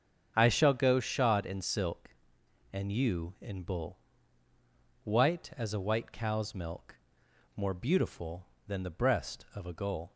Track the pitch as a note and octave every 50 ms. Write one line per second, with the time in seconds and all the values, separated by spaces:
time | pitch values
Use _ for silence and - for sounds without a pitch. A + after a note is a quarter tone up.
0 | _ _ _ _ _ _ _ A2+ A#2 A#2+ - - D#3+ C#3+ C3+ B2 C3 C3 B2+ C3
1 | - - - - C3 A#2 A2 G2+ G2+ G2 G2 G2 - - - A2 F#2+ E2+ F2+ -
2 | _ - _ _ _ _ _ _ _ _ _ _ _ _ - G2 G2 G2+ G2+ A#2
3 | C3+ A#2+ F#2 E2+ E2 E2+ F#2 _ - A#2+ G2+ F#2 F2 F2+ F#2+ E2+ D#2+ F2 - _
4 | _ _ _ _ _ _ _ _ _ _ _ _ _ _ _ _ _ _ _ _
5 | _ G#2+ G#2 A#2 C3 D3+ - - - - - - A#2+ G2+ G2+ G2+ F#2 G2+ A2 A#2
6 | - - - - A#2 A2 A2 A2 G#2+ - - F#2+ E2+ E2 E2 - _ - - _
7 | _ _ _ _ _ _ _ _ _ _ _ - G2+ G2 F#2 F2+ A#2 C3 F3 F3+
8 | B2 - - - E2+ D#2+ E2+ F2+ - _ _ _ _ - G2+ F#2+ F#2 F2+ E2+ -
9 | A#2+ C3 A#2+ F#2 - - - - - - - G2+ F2 F2+ E2+ - G2+ G2+ F#2+ D#2+
10 | E2+ F2+ _